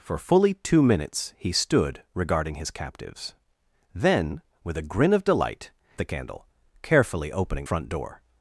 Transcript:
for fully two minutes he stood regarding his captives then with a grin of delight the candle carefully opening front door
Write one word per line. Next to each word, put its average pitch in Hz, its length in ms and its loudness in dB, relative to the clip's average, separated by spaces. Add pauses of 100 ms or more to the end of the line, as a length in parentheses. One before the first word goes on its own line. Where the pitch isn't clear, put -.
for - 160 -6
fully 196 380 4
two - 260 4
minutes 104 560 2
he - 140 -4
stood 85 500 0 (140)
regarding 78 400 -2
his 76 160 -10
captives - 640 -14 (580)
then 107 480 0 (220)
with 82 120 -6
a 78 120 -6
grin 131 260 2
of 202 100 2
delight 82 460 0 (280)
the - 160 -6
candle 65 340 -10 (380)
carefully 95 480 2
opening 73 360 -4
front 78 220 -4
door 69 320 -8 (200)